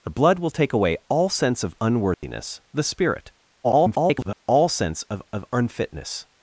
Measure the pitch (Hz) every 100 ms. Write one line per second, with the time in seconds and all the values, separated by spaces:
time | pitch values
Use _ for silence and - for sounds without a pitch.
0 | - 80 151 185 170 - 143 117 95 82
1 | _ 147 185 - 135 123 95 - 113 120
2 | 98 85 67 55 - - _ 143 147 -
3 | 170 - - _ _ _ 123 127 165 117
4 | 170 147 101 - - 131 170 - 87 80
5 | - 101 - 104 - 123 120 - - 76
6 | - - - _